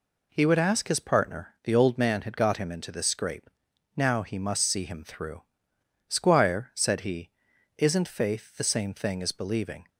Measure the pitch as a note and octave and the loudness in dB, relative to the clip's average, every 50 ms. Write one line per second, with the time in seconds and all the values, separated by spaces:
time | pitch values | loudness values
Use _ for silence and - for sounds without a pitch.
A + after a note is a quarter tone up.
0 | _ _ _ _ _ _ _ - D3+ D3+ E3 E3 E3 F#3 A3 A3+ - - E3 - | _ _ _ _ _ _ _ 2 4 4 4 4 4 2 2 0 0 -2 -4 -4
1 | _ - C3+ A2 - - F#2 E2 - - _ _ _ A2+ A2+ A#2 B2+ C3 A#2+ B2+ | _ 2 2 2 2 2 -6 -12 -12 -14 _ _ _ 2 6 6 6 6 4 2
2 | B2 A#2 A2 G2+ - A2+ G#2 - A#2 G#2+ G2 - G2+ E2+ E2+ E2 - - F2 E2+ | 0 0 0 -2 -4 -8 0 0 2 2 2 -2 -4 -6 -6 -8 -10 -10 -8 -2
3 | E2 - - - G#2 F2 D2 - _ _ _ _ _ _ _ _ _ _ _ - | -2 -2 -2 -2 -4 -4 -4 -8 _ _ _ _ _ _ _ _ _ _ _ 0
4 | C#3 C3 B2 A2+ G#2 - G#2 F#2+ F#2+ G2+ G2+ - - - - G2+ F2+ F2 F2 D#2+ | 0 2 2 0 -2 -4 -6 -6 -4 -4 -2 0 0 0 0 -4 -4 -6 -10 -12
5 | D#2+ - - - E2 D#2 D2 - _ _ _ _ _ _ _ _ _ _ _ _ | -12 -16 -12 -10 -10 -10 -10 -14 _ _ _ _ _ _ _ _ _ _ _ _
6 | _ _ - - - F3+ E3+ D3 A2 F2+ F2 G2+ B2+ - _ - - - G#2 F#2 | _ _ -6 0 4 6 6 6 6 4 2 -2 -6 -10 _ -4 0 0 0 -2
7 | - G#2 F2+ E2+ E2 _ _ _ _ _ _ _ _ _ _ - D3+ D3+ D#3 F#3+ | -2 -6 -6 -6 -10 _ _ _ _ _ _ _ _ _ _ 0 0 2 2 0
8 | F3 - - - A#2 G#2 G#2+ A2 - - _ - C#3+ - - A2+ G2+ G2 F#2 - | -2 -2 -2 -2 -2 -2 -2 -4 -8 -18 _ -6 -4 -2 -2 -2 -2 -4 -6 -4
9 | - G#2 F#2+ F#2 F2+ F2+ - _ G2 F#2+ A2 A2+ G2+ - D2 D#2 - _ _ | -4 -4 -4 -4 -6 -6 -6 _ -4 -2 -2 -2 -2 -4 -10 -14 -16 _ _